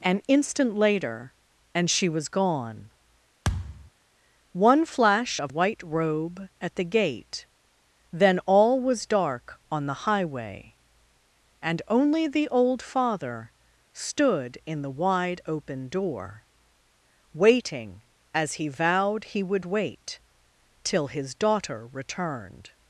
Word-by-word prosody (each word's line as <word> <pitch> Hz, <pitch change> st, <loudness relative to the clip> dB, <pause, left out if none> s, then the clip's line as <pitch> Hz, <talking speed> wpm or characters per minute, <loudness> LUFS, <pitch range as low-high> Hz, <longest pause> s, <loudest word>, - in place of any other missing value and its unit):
An 185 Hz, +2 st, +2 dB
instant 275 Hz, -4 st, +3 dB
later 190 Hz, -, +1 dB, 0.4 s
and 175 Hz, 0 st, +2 dB
she 190 Hz, 0 st, +4 dB
was 160 Hz, -2 st, -3 dB
gone. 125 Hz, -, -2 dB, 1.6 s
One 250 Hz, -, +6 dB
flash 235 Hz, -6 st, +3 dB
of 145 Hz, -2 st, -6 dB
white 180 Hz, +10 st, 0 dB
robe 165 Hz, +3 st, -3 dB
at 175 Hz, -2 st, -6 dB
the 190 Hz, -, -2 dB
gate, 170 Hz, -, -1 dB, 0.7 s
then 185 Hz, +1 st, +5 dB
all 215 Hz, +7 st, +6 dB
was 250 Hz, -3 st, -1 dB
dark 170 Hz, -, -1 dB
on 150 Hz, -2 st, -3 dB
the 140 Hz, +8 st, -6 dB
highway, 120 Hz, -, -3 dB, 0.9 s
and 165 Hz, 0 st, -2 dB
only 290 Hz, +8 st, +3 dB
the 300 Hz, 0 st, 0 dB
old 250 Hz, -1 st, +3 dB
father 140 Hz, -, -3 dB, 0.4 s
stood 195 Hz, -, 0 dB
in 155 Hz, -2 st, -6 dB
the 140 Hz, -1 st, -7 dB
wide 180 Hz, +3 st, -1 dB
open 145 Hz, -5 st, -7 dB
door, 120 Hz, -, -6 dB, 0.9 s
waiting, 155 Hz, -, +3 dB, 0.3 s
as 155 Hz, -5 st, 0 dB
he 155 Hz, -, -4 dB
vowed 190 Hz, +8 st, +1 dB
he 205 Hz, -, -4 dB
would 190 Hz, -1 st, -2 dB
wait, 185 Hz, -, -4 dB, 0.6 s
till 145 Hz, -, 0 dB
his 135 Hz, -3 st, -7 dB
daughter 210 Hz, -, -1 dB
returned. 135 Hz, -, -8 dB
175 Hz, 115 wpm, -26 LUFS, 140-210 Hz, 1.6 s, One